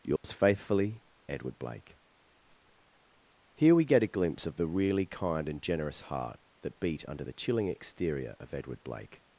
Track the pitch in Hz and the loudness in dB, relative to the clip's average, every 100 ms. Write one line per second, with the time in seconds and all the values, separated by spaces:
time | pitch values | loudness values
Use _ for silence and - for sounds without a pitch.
0 | - 71 - - 101 101 - 101 104 110 | -2 -2 -2 2 2 2 0 0 0 -4
1 | _ _ - 69 64 - 62 53 - - | _ _ -12 -8 -8 -8 -10 -10 -16 -20
2 | _ _ _ _ _ - _ _ _ _ | _ _ _ _ _ -20 _ _ _ _
3 | _ _ _ _ _ - 156 170 151 131 | _ _ _ _ _ 4 8 8 8 6
4 | 110 101 85 62 82 73 82 92 98 98 | 4 2 0 0 -6 -2 0 2 2 2
5 | 92 - 92 80 76 76 - 85 76 - | -2 -2 -2 0 -2 -4 -2 -2 -2 -6
6 | - 67 60 - _ _ - - 90 76 | -6 -4 -4 -10 _ _ -12 -4 -4 -4
7 | - 71 67 - - 117 98 - - - | -8 -8 -10 -6 -2 0 0 -4 -10 -4
8 | 87 71 60 - - 71 62 60 - 53 | -2 -2 -6 -10 -10 -10 -8 -12 -10 -12
9 | 52 - _ | -12 -20 _